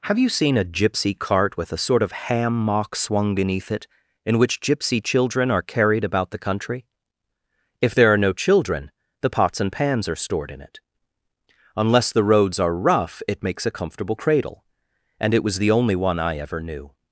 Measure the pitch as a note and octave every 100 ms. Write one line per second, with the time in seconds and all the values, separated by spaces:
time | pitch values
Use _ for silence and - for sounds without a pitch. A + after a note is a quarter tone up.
0 | - G#3 B3+ - D3+ B2 F2+ E2+ G#2+ -
1 | G2+ G2+ - F#2+ G2 - E2+ D#2+ - A#2+
2 | G2+ - - A#2+ A#2 A#2 G#2+ G#2 G#2 -
3 | - G#2 G#2 F#2+ F#2+ F#2+ - G#2+ - _
4 | _ _ - A2+ B2 - - C#3+ - A#2
5 | - C3 B2+ C3 B2+ G2+ - B2 G#2+ A2
6 | G2+ F#2+ F#2 G#2 - G2 - B2 _ _
7 | _ _ _ _ _ _ _ _ A#2+ C3
8 | A2+ G#2 G2+ F#2 - G3 A#2 D#2 D2 _
9 | _ _ C3 - F#2 - G2 - C#3+ B2+
10 | F#2 D#2+ - F2+ D2 C#2 D2 - _ _
11 | _ _ _ _ _ _ _ - A2 A#2+
12 | - A#2 G#2 G#2+ G2 F2 F2 F2 B2+ D#3+
13 | E2+ - - G2+ F#2+ F2+ A#2 - E2 -
14 | F#2+ A2 - D3+ - - _ _ _ _
15 | _ _ A2 A2+ G#2+ F#2 G#2 A2+ A#2+ F#2
16 | F#2 E2+ E2 D#2 D2 E2 E2 D2 C#2+ _
17 | _